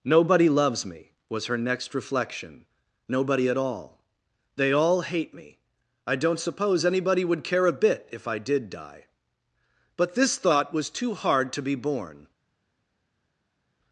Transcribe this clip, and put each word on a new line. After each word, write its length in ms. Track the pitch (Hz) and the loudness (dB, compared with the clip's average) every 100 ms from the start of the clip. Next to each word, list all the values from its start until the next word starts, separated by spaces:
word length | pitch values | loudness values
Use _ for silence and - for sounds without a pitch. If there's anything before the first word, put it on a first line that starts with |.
"Nobody 460 | 123 160 165 180 170 | 6 4 6 4 6
loves 340 | 143 143 110 | 4 2 -2
me," 280 | 95 82 - _ _ | -8 -14 -20 _ _
was 160 | 110 | -8
her 140 | - 120 | -4 -4
next 340 | 120 123 - | -2 -4 -4
reflection, 720 | 139 - 135 110 - 85 71 _ _ _ _ - | -8 -4 -4 -4 -8 -14 -18 _ _ _ _ -6
"nobody 400 | 131 135 135 127 | -2 0 0 0
at 100 | 127 | 0
all. 420 | 135 104 - _ _ _ _ _ _ | -4 -6 -12 _ _ _ _ _ _
They 180 | - 135 | -2 2
all 280 | 143 165 180 | 2 4 2
hate 300 | 143 170 - | 0 -4 -4
me. 280 | - 73 _ _ _ _ _ - | -12 -20 _ _ _ _ _ -4
I 80 | |
don't 240 | 135 160 165 | 0 0 0
suppose 440 | - - 208 180 | -4 -2 0 2
anybody 400 | 170 185 180 185 | 2 0 0 0
would 200 | 175 165 | 0 -2
care 240 | - 180 180 | 0 2 2
a 120 | 131 | 4
bit 300 | 208 143 - | 2 2 -6
if 160 | 113 120 | -12 -6
I 120 | 113 | -6
did 320 | 110 143 107 | -2 -2 -2
die." 340 | 85 76 76 _ _ _ _ _ _ _ _ _ - | -14 -14 -18 _ _ _ _ _ _ _ _ _ -2
But 180 | 175 | -2
this 240 | 226 262 - | 2 2 2
thought 340 | 185 147 143 | 4 4 2
was 160 | 160 143 | -4 -4
too 240 | - 247 | -6 -6
hard 400 | 190 190 135 131 | -2 2 2 0
to 80 | 147 | -4
be 140 | 135 | -4
borne. 500 | 135 143 135 85 73 71 _ _ _ _ _ _ _ _ _ _ _ _ _ _ _ _ | -4 -4 -4 -8 -14 -20 _ _ _ _ _ _ _ _ _ _ _ _ _ _ _ _